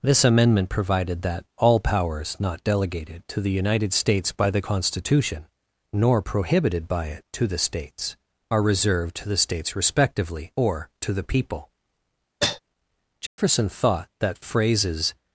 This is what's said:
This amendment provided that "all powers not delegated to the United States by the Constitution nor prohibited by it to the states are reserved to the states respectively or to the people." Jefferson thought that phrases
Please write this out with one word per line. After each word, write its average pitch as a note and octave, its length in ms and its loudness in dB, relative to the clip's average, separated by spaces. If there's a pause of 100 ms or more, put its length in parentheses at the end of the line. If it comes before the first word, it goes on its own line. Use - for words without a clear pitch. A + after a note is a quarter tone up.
This C3+ 200 4
amendment A#2 460 6
provided F#2 520 -2
that F2 240 -4 (120)
"all A#2 220 6
powers E2 600 -2
not F#2 240 -4
delegated F2 640 -4
to - 140 -6
the G2 100 0
United G2+ 420 0
States - 380 0
by G2+ 180 0
the G2 120 0
Constitution F#2+ 880 -2 (460)
nor A2+ 280 2
prohibited G2 680 0
by E2+ 200 -2
it D2 260 -12
to A#2+ 140 0
the F2+ 120 -4
states - 560 -6 (360)
are A2 120 2
reserved F#2 540 2
to - 120 -10
the G2+ 100 0
states - 360 -4
respectively F2+ 800 -2
or F#2 340 -2 (120)
to G#2+ 120 -4
the F#2+ 120 -4
people." - 460 -2 (1500)
Jefferson - 480 0
thought F2+ 400 0 (120)
that F#2 180 -2
phrases G2 760 0 (220)